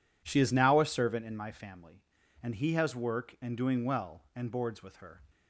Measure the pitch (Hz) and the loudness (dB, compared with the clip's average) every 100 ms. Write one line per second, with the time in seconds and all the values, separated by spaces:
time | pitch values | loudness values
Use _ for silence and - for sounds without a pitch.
0 | _ _ - 143 127 131 131 147 151 - | _ _ 0 2 4 6 6 6 4 0
1 | 120 113 113 110 107 - 101 92 82 - | 0 -2 -6 -10 -10 -12 -16 -16 -20 -20
2 | _ _ _ _ 120 104 151 165 156 123 | _ _ _ _ -8 -2 0 2 0 0
3 | 120 117 - - 123 120 127 127 120 131 | -2 -2 -6 -12 -8 -2 0 0 0 -2
4 | 92 78 _ 123 120 123 120 107 95 - | -4 -14 _ -10 -6 -4 -4 -6 -18 -20
5 | 87 92 - _ | -20 -20 -20 _